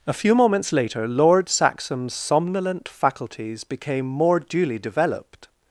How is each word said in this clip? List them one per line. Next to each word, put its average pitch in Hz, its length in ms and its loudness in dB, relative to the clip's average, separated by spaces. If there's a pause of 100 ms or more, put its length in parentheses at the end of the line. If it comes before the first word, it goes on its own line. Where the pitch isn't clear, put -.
A 143 60 -2
few 214 200 2
moments 220 400 2
later, 117 340 0
Lord 160 400 4
Saxham's 127 680 -2
somnolent 185 760 -2
faculties 113 720 -4
became 131 440 -6
more 160 320 2
duly 160 400 -4
developed. 117 680 -4 (240)